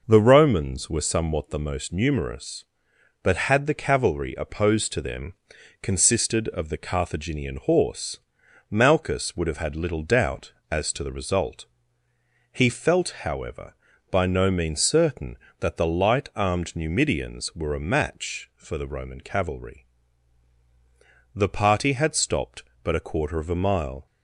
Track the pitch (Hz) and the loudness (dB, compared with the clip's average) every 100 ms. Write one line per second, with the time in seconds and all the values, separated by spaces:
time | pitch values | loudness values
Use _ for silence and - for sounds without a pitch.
0 | - 110 107 139 156 92 69 65 - 80 | 8 8 10 8 8 4 0 -6 -4 -4
1 | - 87 82 76 - 78 73 67 - 87 | -2 -2 0 -2 -2 -6 -4 -6 -6 -2
2 | 127 131 64 65 - - _ _ _ _ | 0 0 -4 -8 -14 -16 _ _ _ _
3 | _ _ 98 92 - 139 143 - - 139 | _ _ 0 0 2 0 0 -4 0 2
4 | 117 73 65 65 73 - 104 107 - - | 2 0 -6 -6 -10 0 2 2 -2 -6
5 | 67 62 73 - _ - - _ - 95 | -6 -8 -10 -14 _ -20 -20 _ -4 2
6 | - 117 - 113 110 - 78 78 - 90 | 2 2 0 -2 -2 -6 -6 -8 -4 -2
7 | 85 80 80 76 69 67 - 160 71 - | -2 -4 -6 -8 -8 -6 2 2 2 -4
8 | - - _ _ _ _ _ 107 127 156 | -12 -12 _ _ _ _ _ 4 6 4
9 | - 67 - - 80 73 78 76 87 82 | 2 -6 -6 -4 -4 -2 -6 -4 -4 -4
10 | 78 120 80 69 - _ _ 78 - - | 2 2 2 -4 -14 _ _ -4 -4 -6
11 | 69 67 - 95 71 - - _ _ _ | -8 -8 -2 0 0 -8 -20 _ _ _
12 | _ _ _ _ _ - 127 - - 180 | _ _ _ _ _ 2 2 4 2 2
13 | 175 - - 69 60 - 50 _ _ _ | 0 -8 -6 -6 -8 -12 -18 _ _ _
14 | _ 95 92 92 95 92 82 76 - 156 | _ 0 2 4 2 2 -2 -2 2 2
15 | 165 - 64 57 - _ 87 - 82 85 | 2 -2 -12 -12 -20 _ -6 -2 -2 2
16 | 101 131 - - 95 90 85 82 80 92 | 2 2 -2 -4 0 0 -4 -6 -4 0
17 | 147 80 62 60 - - 76 71 78 139 | 0 -2 -6 -10 -12 -6 -4 -4 -2 -2
18 | - _ - - - _ - 76 69 69 | -2 _ -12 -12 -14 _ -10 -8 -6 -8
19 | 65 65 - 101 85 65 58 - _ _ | -10 -14 -6 -4 -4 -8 -12 -18 _ _
20 | _ _ _ _ _ _ _ _ _ _ | _ _ _ _ _ _ _ _ _ _
21 | _ _ _ 98 98 - 104 104 139 131 | _ _ _ -2 -2 4 4 4 2 0
22 | 156 - - 78 62 - _ _ 87 80 | 0 0 -2 -2 -4 -12 _ _ -2 -2
23 | - 82 76 82 78 87 95 95 69 67 | -2 -4 -2 -4 -4 -2 0 0 -4 -10
24 | - _ | -16 _